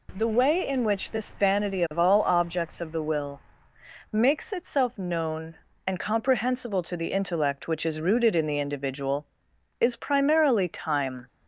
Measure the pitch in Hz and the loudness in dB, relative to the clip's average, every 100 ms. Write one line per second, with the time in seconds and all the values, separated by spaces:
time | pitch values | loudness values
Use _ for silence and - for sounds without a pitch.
0 | - - 226 220 269 339 330 269 226 196 | -12 -2 2 4 4 2 0 0 0 0
1 | - 220 - - 196 202 202 190 170 160 | -2 -6 -6 0 2 2 0 0 -2 2
2 | 175 208 - 175 175 175 170 - 165 160 | 4 4 4 2 2 -2 -4 -6 -4 -4
3 | 156 151 143 143 - _ _ _ - - | -2 -2 -2 -10 -18 _ _ _ -20 -20
4 | - 214 247 302 - 370 - 277 254 - | -4 2 2 2 -4 -8 -2 0 0 -2
5 | 180 170 160 156 160 165 _ _ - 185 | -4 -2 -2 -4 -8 -14 _ _ -4 -4
6 | - 220 247 247 240 254 226 196 170 170 | -2 -2 2 0 0 -2 -2 -2 -2 -4
7 | 165 202 190 165 147 139 - 160 165 156 | -2 -2 0 0 0 -2 -4 -2 -2 0
8 | 165 233 226 170 151 143 143 143 139 139 | 2 4 4 2 0 0 -2 -2 -4 -2
9 | 139 139 - _ _ _ _ _ 240 - | -2 -2 -4 _ _ _ _ _ -2 -2
10 | - 277 277 320 302 226 180 - 165 147 | -2 0 2 2 2 2 0 -4 -2 -2
11 | 135 127 123 _ | -2 -6 -14 _